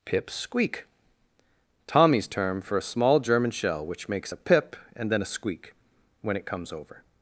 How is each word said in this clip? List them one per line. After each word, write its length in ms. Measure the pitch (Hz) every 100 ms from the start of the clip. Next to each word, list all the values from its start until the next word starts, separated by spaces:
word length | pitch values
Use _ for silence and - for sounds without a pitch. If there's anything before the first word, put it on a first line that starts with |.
"Pip 260 | - 92 -
squeak." 540 | - - 240 226 - - _ _ _ _ _ _ _ _ _ -
Tommy's 400 | 143 165 123 -
term 360 | - 95 95
for 160 | - 101
a 40 |
small 380 | - 120 123 147
German 300 | 117 120 120
shell 360 | - 98 78 78
which 220 | - -
makes 240 | 98 -
a 60 | -
"pip" 400 | - 170 - - - -
and 160 | 110
then 100 | 107
a 60 | 101
"squeak," 460 | - 110 80 - _ _ _ _ _
when 140 | 107 98
it 100 | -
comes 260 | 95 82
over. 320 | 80 73 - _ _